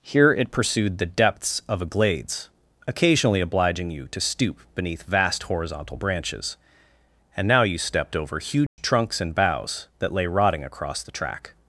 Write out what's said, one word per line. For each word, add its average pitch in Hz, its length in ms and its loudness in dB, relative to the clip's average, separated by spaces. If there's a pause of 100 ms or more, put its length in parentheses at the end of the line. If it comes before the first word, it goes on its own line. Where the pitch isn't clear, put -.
Here 143 320 6
it 120 180 0
pursued 104 460 0
the 98 80 0
depths - 600 2
of 101 140 -2
a 90 40 -2
glades, 92 640 -2 (380)
occasionally 135 520 2
obliging 87 520 2
you 69 160 -10
to - 120 -10
stoop - 400 -2 (160)
beneath 87 280 -4
vast 95 400 0
horizontal 78 540 -6
branches; 87 600 -4 (800)
and 95 100 -2
now 123 160 6
you 95 160 2
stepped - 380 -2
over 78 240 -4
huge - 420 -2
trunks 117 400 0
and 82 120 -4
boughs 80 540 0 (120)
that 95 120 -2
lay 92 140 0
rotting 87 380 2
across 69 400 -8
the - 80 -18
track. - 420 -8 (140)